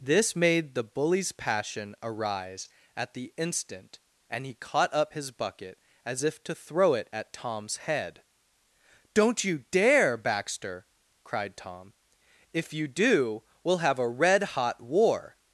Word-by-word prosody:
This 180 - +4
made 165 -4 +3
the 125 - -2
bully's 160 - 0
passion 105 -1 -4
arise 100 -4 -5 0.3
at - - -5
the 125 0 -11
instant 165 - -4 0.3
and 135 - -5
he 130 - -12
caught - - +1
up 150 0 +1
his 145 -4 -8
bucket 95 -4 -8 0.3
as 125 +4 -4
if 155 0 -1
to 170 - -5
throw 180 +5 +3
it - - -3
at 110 0 -8
Tom's 105 -1 -6
head. - - -4 0.9
"Don't 215 +2 +5
you 165 -10 -2
dare, 215 - +6
Baxter!" 90 -4 -4 0.4
cried - - -5
Tom. 95 +3 -15 0.6
"If 165 -2 -4
you 155 0 -2
do 130 - +3 0.2
we'll 180 +3 +2
have 135 -6 +2
a 120 - +1
red 170 +12 +5
hot 120 -11 -2
war." 165 - +2
140 Hz, 145 wpm, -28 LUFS, 110-170 Hz, 0.9 s, dare